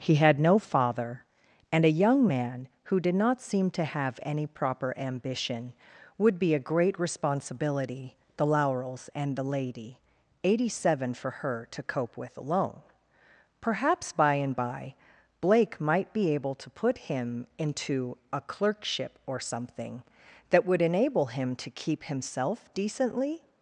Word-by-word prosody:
He 165 - +5
had 150 -1 +7
no 170 +6 +7
father, 125 - 0 0.5
and 160 0 +5
a 160 - +8
young 225 - +6
man 125 - -1
who 190 -2 +1
did 180 +1 +2
not 240 +6 +3
seem 200 -7 +1
to 170 - -1
have 135 -4 -3
any 150 0 -3
proper 130 -3 -3
ambition 125 -2 -5 0.4
would 205 -3 +4
be 175 -5 +4
a 150 - +2
great 170 +8 +2
responsibility 140 -5 -3 0.2
THE 150 - +3
LAURELS 130 -4 0
AND 140 -2 -3
THE 135 - -3
LADY 125 -3 -5 0.4
eighty 220 +4 +2
seven 135 -8 +1
for 130 - -5
her 120 -5 -4
to - - -8
cope - - -4
with - - -11
alone. - - -1 0.8
Perhaps 275 - 0
by 150 -4 +5
and 140 -2 -1
by 125 +2 -5 0.5
Blake 215 +4 +4
might 160 +5 +1
be 195 -8 +2
able 140 -2 -1
to 135 - -15
put 235 - -2
him 120 -3 -4
into 140 -5 -3
"a 140 - -2
clerkship 210 +5 -2
or 130 -1 -5
something" 120 0 -8 0.5
that 180 - +7
would 180 -1 +2
enable 180 - +3
him 130 0 -4
to 135 +1 -10
keep 155 +5 -4
himself 135 - -4
decently? 250 +9 -2
145 Hz, 150 wpm, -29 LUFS, 130-185 Hz, 0.8 s, a